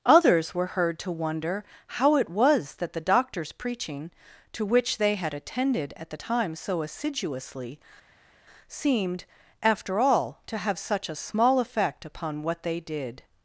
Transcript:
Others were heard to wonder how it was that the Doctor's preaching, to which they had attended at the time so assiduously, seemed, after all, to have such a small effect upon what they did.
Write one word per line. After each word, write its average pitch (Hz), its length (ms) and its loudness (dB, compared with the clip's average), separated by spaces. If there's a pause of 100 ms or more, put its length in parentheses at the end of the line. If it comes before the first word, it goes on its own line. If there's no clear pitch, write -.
Others 247 500 6
were 180 180 -2
heard 170 260 0
to 190 120 -6
wonder 160 520 -4 (220)
how 294 300 2
it 269 120 2
was 214 480 2
that 170 180 -6
the 160 140 -4
Doctor's 190 440 0
preaching, 165 580 -8 (420)
to - 140 -4
which 240 320 2
they 208 160 2
had 180 200 -2
attended 196 640 -2
at - 140 -12
the - 80 -8
time 214 400 -2
so 175 260 -4
assiduously, 147 1000 -6 (880)
seemed, 190 560 0 (380)
after 202 360 2
all, 196 480 2
to 220 120 -6
have 185 200 -2
such - 300 -4
a 156 80 -8
small 247 420 2
effect 202 460 -2
upon 151 400 -8
what 165 180 -2
they 170 160 -2
did. 143 460 -8 (200)